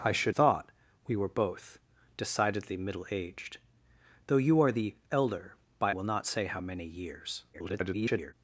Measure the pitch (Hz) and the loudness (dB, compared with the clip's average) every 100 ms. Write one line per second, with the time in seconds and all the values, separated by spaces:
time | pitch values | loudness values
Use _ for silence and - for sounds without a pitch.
0 | 113 98 117 107 147 82 - _ _ _ | 2 2 2 6 6 4 -4 _ _ _
1 | - 107 98 - 101 - - - _ _ | -4 -2 0 2 0 -2 -16 -20 _ _
2 | _ - 107 - 104 101 - 92 95 92 | _ -8 -4 2 2 0 -6 -6 -6 -6
3 | 90 101 87 - - - _ _ _ _ | -6 -6 -6 -10 -14 -16 _ _ _ _
4 | _ - - 139 135 160 143 117 107 - | _ -20 0 2 6 6 6 4 -2 -6
5 | _ 143 131 92 92 - _ _ 101 92 | _ 2 2 -2 -8 -20 _ _ 0 0
6 | 104 107 - 113 92 92 90 90 82 85 | 0 -2 -2 -4 -2 -4 -6 -8 -8 -8
7 | 87 73 - - _ - 85 98 92 95 | -10 -10 -10 -12 _ -12 -6 -2 -2 0
8 | 110 110 76 - | 0 0 -2 -14